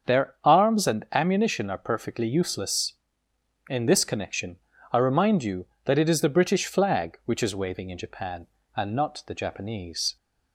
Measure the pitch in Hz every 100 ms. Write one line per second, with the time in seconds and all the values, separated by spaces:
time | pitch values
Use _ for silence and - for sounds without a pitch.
0 | - 127 131 _ 147 165 220 220 151 107
1 | - 135 170 196 220 - 101 92 - 113
2 | - 110 113 147 175 - 98 - - _
3 | _ _ _ _ _ _ - 127 117 190
4 | - 113 90 - 95 87 _ _ - 117
5 | 131 139 208 202 110 92 - _ - 143
6 | 160 156 151 139 180 190 - - 196 113
7 | 85 - - 117 110 98 92 90 92 87
8 | - - 95 87 85 _ _ - 101 120
9 | 151 - - 107 92 - 98 110 87 80
10 | - - _ _ _